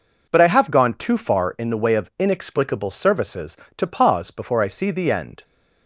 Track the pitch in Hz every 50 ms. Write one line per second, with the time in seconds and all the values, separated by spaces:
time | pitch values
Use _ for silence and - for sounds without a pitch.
0 | _ _ _ _ _ _ - 165 170 175 185 262 262 - 139 139 127 120 113 _
1 | - - 240 214 - - 107 95 90 90 - - 117 117 117 107 110 113 113 107
2 | 95 - _ - 185 202 190 180 - - _ 143 139 - 131 104 104 98 - -
3 | - 190 208 160 107 - - 92 78 - - _ - _ _ - 190 175 - -
4 | 254 202 110 85 87 - _ - 104 - 123 117 104 95 - - 190 202 160 185
5 | 180 147 110 90 73 60 - - _ _ _ _ _ _ _ _ _